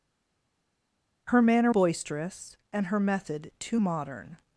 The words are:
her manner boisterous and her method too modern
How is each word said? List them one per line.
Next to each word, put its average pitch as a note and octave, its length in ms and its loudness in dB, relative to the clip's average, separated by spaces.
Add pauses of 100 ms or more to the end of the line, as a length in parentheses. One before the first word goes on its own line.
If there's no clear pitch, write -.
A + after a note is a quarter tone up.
(1300)
her B3 120 6
manner A#3 320 4
boisterous F3 880 -2 (160)
and G3+ 140 -2
her G#3 120 0
method F#3+ 640 -4
too - 180 -2
modern D#3 640 -4 (180)